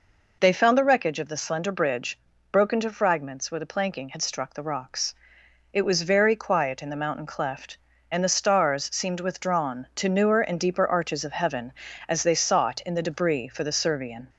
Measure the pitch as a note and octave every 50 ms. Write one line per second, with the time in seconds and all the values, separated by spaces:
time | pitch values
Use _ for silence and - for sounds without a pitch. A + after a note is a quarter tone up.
0 | _ _ _ _ _ _ _ _ - F#3 F3+ - A#3 A#3 A#3+ C4+ C4+ C#4 C4 B3
1 | - E3 D3 D#3+ D3+ C3+ D#3 D3 - - D#3+ D#3+ E3+ G3+ F#3+ F3+ E3 C#3+ B2+ A#2+
2 | - - - _ _ _ _ _ _ _ - G3 G#3 G#3 A#3+ A3+ A3 A3+ G#3 -
3 | G#3+ F#3+ E3+ D#3 C#3+ C3+ C3 C3+ - - E3 D#3+ D#3 - - G3 G3 G3 - C#3
4 | C3+ E3 - D#3+ - - - - C3 - _ - D3 D#3 D3 C3 B2+ - - -
5 | - - - _ _ _ - - - _ _ _ _ _ - G3+ F#3+ G3 F#3 F3
6 | E3+ E3 G3 G3+ G#3 A3 A3 G#3+ - - F#3+ E3+ D3 C3+ C3 - D3+ C#3+ D3 D3
7 | D3+ D3+ C#3 - D#3+ D3 - - D#3 C3+ C3 - - - - _ _ _ _ _
8 | _ _ E3+ F3 F3+ F#3 - - - G#3 G3 F#3+ E3+ D3 C#3 C#3+ - - - -
9 | - F#3+ F3+ F3 F3 F#3 F3+ - - F#3 F3+ E3+ D3+ C3+ B2 B2 C3 _ _ -
10 | - F#3+ F#3 G3 G#3 G#3+ G#3+ A3 - - F3+ D#3 F3+ F3+ F3 - F#3+ - F3 F3
11 | E3 - E3 C#3+ D3 D3 - D3+ F3 D#3+ D3 B2 A#2 B2+ - - - - - -
12 | - - E3 D#3 - E3+ E3 - - - G3 E3+ B2+ A2+ C3+ - - F3+ E3+ E3+
13 | D#3+ E3+ D3 - F3+ E3+ D#3 C3 A2+ B2 - - - D3 C#3 - - E3+ D3+ C3+
14 | C3 A#2+ A#2 A#2 B2+ B2+ _